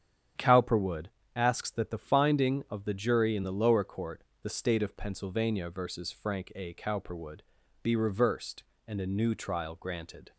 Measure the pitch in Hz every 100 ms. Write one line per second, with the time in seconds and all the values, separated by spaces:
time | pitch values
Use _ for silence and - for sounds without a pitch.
0 | _ _ _ - 135 127 117 113 95 80
1 | 85 _ _ 120 120 123 - - 110 107
2 | - 139 147 147 131 135 - 104 104 98
3 | 110 120 113 107 95 98 117 113 95 -
4 | 85 80 _ _ 107 - - 110 104 -
5 | 107 95 95 98 113 107 85 92 90 -
6 | 87 - 107 98 92 95 90 85 - 104
7 | - 87 80 76 _ _ _ _ 117 113
8 | 110 98 120 80 - - _ _ - 104
9 | 92 98 113 107 - 87 80 82 90 87
10 | 80 73 64